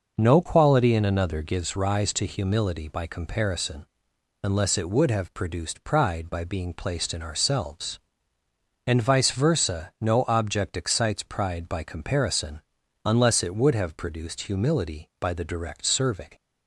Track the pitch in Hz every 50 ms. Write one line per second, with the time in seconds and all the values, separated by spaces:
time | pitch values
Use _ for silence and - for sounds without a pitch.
0 | _ _ _ - 110 113 135 175 175 - - 165 151 143 139 127 120 120 117 110
1 | 107 101 98 98 95 85 80 78 78 80 92 92 85 - - 101 95 98 101 104
2 | 104 - - - 104 92 - - 98 95 101 113 107 95 87 82 78 78 - 87
3 | 85 82 - - 82 - - 117 110 101 87 - - - 78 73 - _ _ _
4 | _ _ _ _ _ _ _ _ - 101 98 101 101 95 - 107 85 85 101 127
5 | 170 135 110 101 90 - _ - 101 87 87 87 82 - - - _ - - 156
6 | 143 98 85 82 82 82 - 85 85 85 101 95 90 90 85 - - 95 87 82
7 | - - - 85 80 80 78 - - - 139 131 90 73 - _ - - - -
8 | _ _ _ _ _ _ _ _ _ _ _ _ _ _ _ _ _ 127 123 123
9 | 113 131 135 135 127 - - 123 139 160 170 147 - - 90 80 85 - _ _
10 | 107 110 110 120 - - 117 113 110 104 - 104 95 - - 90 - - - -
11 | 117 110 101 - - _ - - 101 92 87 85 85 - 92 82 - - - 82
12 | 78 - 139 143 127 90 - - - 78 76 76 _ _ _ _ _ _ _ _
13 | _ 107 110 120 123 120 107 - - 87 90 107 123 151 131 107 95 85 - -
14 | - 85 76 82 80 82 - - - - 101 95 107 143 165 135 85 78 78 76
15 | 76 _ _ _ - 90 85 85 85 78 87 82 82 73 73 - - - - -
16 | 131 131 104 - - - - _ _ _ _ _ _